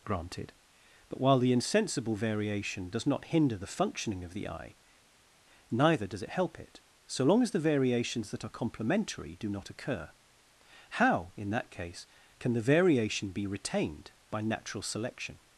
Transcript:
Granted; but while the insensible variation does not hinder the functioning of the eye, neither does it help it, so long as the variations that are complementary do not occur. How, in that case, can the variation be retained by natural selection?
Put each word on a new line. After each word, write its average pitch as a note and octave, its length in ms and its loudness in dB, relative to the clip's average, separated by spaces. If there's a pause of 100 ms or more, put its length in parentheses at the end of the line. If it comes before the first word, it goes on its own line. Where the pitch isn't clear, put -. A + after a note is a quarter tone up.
Granted; F2 500 -6 (560)
but - 120 -6
while C3+ 160 6
the B2 160 6
insensible B2 600 2
variation G#2 760 -2
does A2+ 160 -4
not C#3 200 2
hinder C#3+ 320 4
the F#2 160 -10
functioning G#2+ 500 -2
of F2 100 -12
the G2+ 160 -6
eye, D#2+ 260 -10 (960)
neither C3+ 360 4
does G2 160 -8
it - 80 -10
help - 280 -2
it, - 220 -18 (260)
so - 180 -2
long G3 180 6
as A#3 100 0
the F#3+ 80 0
variations B2+ 720 2
that - 160 -8
are G#2+ 60 -10
complementary A#2 840 -2
do G#2 140 -6
not G2+ 200 -6
occur. F2+ 420 -8 (800)
How, F3 460 2
in G2+ 140 -4
that A#2 200 -4
case, - 360 -12 (320)
can B2 140 0
the A#2 80 2
variation B2+ 680 4
be G2+ 140 -4
retained G2 680 -4 (180)
by G#2+ 100 -2
natural G#2+ 420 -4
selection? - 560 -8 (180)